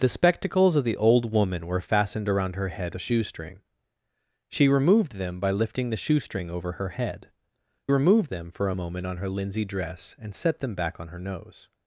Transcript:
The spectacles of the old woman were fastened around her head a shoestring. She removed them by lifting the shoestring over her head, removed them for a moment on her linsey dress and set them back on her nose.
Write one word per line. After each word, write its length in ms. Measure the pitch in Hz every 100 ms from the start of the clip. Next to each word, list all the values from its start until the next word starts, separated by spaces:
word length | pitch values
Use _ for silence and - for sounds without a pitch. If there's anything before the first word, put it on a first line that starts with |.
The 80 | -
spectacles 640 | - 175 175 - 185 190
of 80 | 156
the 140 | 120 -
old 340 | 110 123 117
woman 360 | 107 98 90 82
were 120 | 92
fastened 480 | - 107 104 110 104
around 280 | 98 95
her 140 | 90 95
head 260 | - 90
a 40 | 95
shoestring. 640 | - 117 107 - 82 - _ _ _ _ _ _ _ _ _
She 180 | - 139
removed 440 | 135 147 220 175
them 260 | 95 92 90
by 120 | 98
lifting 400 | 98 110 - 123
the 40 |
shoestring 540 | 110 - 151 - 98 87
over 240 | 87 87
her 160 | 85 95
head, 400 | - 117 82 - _ _ _ _ _ -
removed 440 | 139 147 226 170
them 200 | 87 85
for 180 | - 98
a 60 |
moment 340 | 92 87 90 92
on 120 | 90
her 100 | 98
linsey 380 | 95 98 104 101
dress 500 | 95 82 90 - -
and 160 | 110
set 260 | - 170 -
them 140 | 131
back 260 | 95 85 -
on 80 | 82
her 100 | 87
nose. 500 | 92 90 - - - _